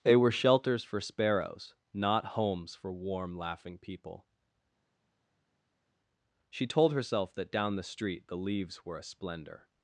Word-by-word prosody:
They 120 - +9
were 120 0 +8
shelters 130 -1 +5
for 105 - -4
sparrows, 105 -1 -1 0.2
not 100 +2 +2
homes 95 -6 -1
for 95 - -9
warm 90 -1 -6
laughing 85 +1 -8
people. 95 0 -14 2.2
She 130 - -3
told 155 +5 +5
herself 110 -9 -1
that - - -7
down 105 -2 0
the 95 - -6
street 100 -6 -5
the 90 - -8
leaves 95 -1 -4
were - - -8
a - - -14
splendor. 85 -5 -11
100 Hz, 140 wpm, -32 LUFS, 90-115 Hz, 2.2 s, They